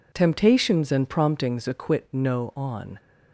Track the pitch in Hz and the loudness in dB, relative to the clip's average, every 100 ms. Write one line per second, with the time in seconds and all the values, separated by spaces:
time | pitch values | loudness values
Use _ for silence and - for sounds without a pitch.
0 | _ - 170 156 214 247 - 175 147 135 | _ 0 0 4 4 4 2 0 2 0
1 | 135 - 151 151 127 120 127 131 - 151 | 0 2 0 0 -2 -2 -6 -8 -2 -4
2 | _ 135 131 123 117 - 135 110 98 101 | _ -4 -2 -2 -6 -8 -8 -8 -10 -16
3 | _ _ _ | _ _ _